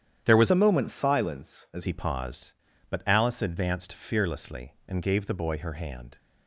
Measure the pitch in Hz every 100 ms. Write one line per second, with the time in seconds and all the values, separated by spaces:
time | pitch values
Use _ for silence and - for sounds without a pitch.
0 | _ _ - 113 113 185 208 170 113 -
1 | 139 139 92 69 - - - 90 92 85
2 | 85 67 64 - - _ _ _ _ 90
3 | - 104 120 - 98 85 90 90 - -
4 | - 110 95 71 - 65 62 _ - 92
5 | 90 98 101 95 82 78 80 76 80 64
6 | 62 - _ _